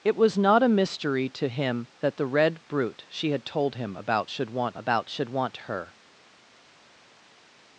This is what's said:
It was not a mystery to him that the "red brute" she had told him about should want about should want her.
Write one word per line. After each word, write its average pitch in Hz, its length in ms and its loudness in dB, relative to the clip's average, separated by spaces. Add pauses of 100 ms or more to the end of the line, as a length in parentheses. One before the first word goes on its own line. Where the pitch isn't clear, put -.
It 214 120 2
was 214 200 4
not 202 280 6
a 254 60 4
mystery 151 600 2
to - 180 -4
him 123 400 -2 (120)
that 143 180 -2
the 151 80 -2
"red 156 420 0
brute" 131 400 -4
she - 220 -6
had 139 160 -2
told 143 300 -2
him 113 200 -8
about 104 360 -2
should 117 220 -6
want 120 280 -4
about 110 340 -2
should 127 200 -6
want 127 260 -4
her. 92 400 -10 (1800)